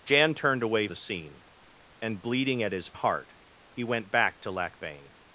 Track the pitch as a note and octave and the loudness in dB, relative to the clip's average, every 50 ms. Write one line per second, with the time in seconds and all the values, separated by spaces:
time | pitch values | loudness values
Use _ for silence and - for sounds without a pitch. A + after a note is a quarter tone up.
0 | _ - C#3 C#3+ D3+ D#3+ D3+ - - C#3+ C3+ B2 A#2 A2 A2 A2 G#2 G2+ F2 - | _ 4 6 6 6 4 2 2 0 0 2 2 0 2 2 2 0 0 -4 -8
1 | - - G2+ F2 D#2+ D2 C#2+ - - - - - - - - - - - - - | -6 -6 -6 -6 -8 -12 -18 -20 -20 -20 -20 -20 -20 -20 -20 -20 -20 -20 -12 -8
2 | A2+ A2+ A2 F#2 F#2 A#2 B2 B2+ C3+ C3+ B2+ A#2+ A2 G2+ F#2 F#2 E2+ - - - | -6 -6 -6 -4 -4 -2 0 0 0 0 0 0 0 -2 -2 -4 -6 -10 -8 0
3 | - A2+ F2 C#2+ B1+ - - - - - - - - - - B2+ A#2+ A2+ A#2+ A#2 | 0 0 0 0 -6 -12 -20 -20 -20 -20 -20 -20 -20 -14 -8 -8 -4 -2 -2 -4
4 | G#2 G2+ - A#2 A2 F#2+ - - - G#2+ F#2+ F#2 F2 E2 - - F2 D#2+ D2+ C#2+ | -2 2 4 4 4 4 0 -4 -10 -6 -4 -4 -6 -6 -8 -10 -12 -12 -12 -14
5 | C#2+ C#2 - - - - | -18 -20 -20 -20 -20 -20